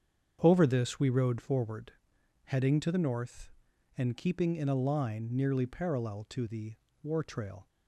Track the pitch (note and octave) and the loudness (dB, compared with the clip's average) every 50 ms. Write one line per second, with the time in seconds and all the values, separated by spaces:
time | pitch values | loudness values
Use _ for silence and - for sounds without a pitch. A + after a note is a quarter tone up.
0 | _ _ _ _ _ _ _ - - E3 F#3 F3+ E3+ B2+ B2+ B2+ B2 - - - | _ _ _ _ _ _ _ 4 6 6 8 8 6 6 6 2 0 -2 0 0
1 | C#3+ C3 A#2+ C3 B2+ B2+ B2 A2+ - - C#3 C3 A#2 G#2+ A2 A2 A#2+ - - _ | 2 2 4 2 2 2 0 -4 -2 -2 -2 -2 -2 -4 -8 -12 -12 -16 -20 _
2 | _ _ _ _ _ _ _ _ _ - - C3 B2+ C3+ C#3+ D3+ - E3+ E3+ F#3 | _ _ _ _ _ _ _ _ _ -4 -2 0 2 2 2 2 2 0 0 0
3 | E3 C3+ A#2+ A#2+ B2 - - - - - - - _ _ _ _ _ _ _ - | 0 0 -2 -4 -6 -8 -12 -16 -18 -18 -20 -20 _ _ _ _ _ _ _ -2
4 | C3 B2 A#2+ - - F3+ F3 - F3 E3+ E3+ D#3+ D3 C#3 C#3 C3 B2+ C#3 D3 D3+ | -2 -2 -2 0 -2 -2 0 0 0 -2 0 0 0 0 0 0 0 0 0 0
5 | C3+ A2+ G#2+ A2 A2+ A2+ A#2+ C3 C3+ C#3 C3+ C3 B2+ B2+ - - F3 F3+ D3 B2 | -2 -2 -4 -6 -6 -4 -2 0 0 2 2 0 0 -2 -4 -6 -4 -2 -2 -2
6 | A#2 A2 G2+ G#2 G#2+ _ - C3+ A#2+ G#2 A2+ A2 G#2+ A2 A2 _ _ _ _ _ | -2 -4 -8 -10 -12 _ -6 -6 -6 -4 -6 -8 -8 -10 -12 _ _ _ _ _
7 | - D3 D#3 D#3+ D3 - - B2 G#2+ F#2+ F#2+ F#2+ - _ _ _ _ | -8 -4 -4 -4 -4 -4 -6 -8 -8 -8 -10 -16 -18 _ _ _ _